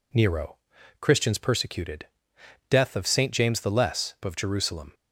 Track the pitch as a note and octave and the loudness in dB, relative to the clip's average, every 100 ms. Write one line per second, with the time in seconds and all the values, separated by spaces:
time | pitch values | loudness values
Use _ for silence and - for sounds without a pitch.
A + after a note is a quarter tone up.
0 | _ B2 G#2+ E2 C#2+ - _ - - _ | _ 2 2 2 -6 -14 _ -20 -20 _
1 | - C#3+ B2 G#2 - A#2+ - - E2+ D2+ | 2 2 2 -2 0 -2 -2 -8 -8 -10
2 | - _ _ _ - - _ C3 C3 G2+ | -14 _ _ _ -20 -20 _ 2 2 -2
3 | - - C3+ - A#2 A#2 G#2 G#2+ A#2+ - | 0 0 0 2 0 2 0 2 0 -2
4 | - - G2 F2 G2 G2+ - E2 C#2+ _ | -8 -8 -8 -6 -4 -2 -2 -6 -14 _
5 | _ | _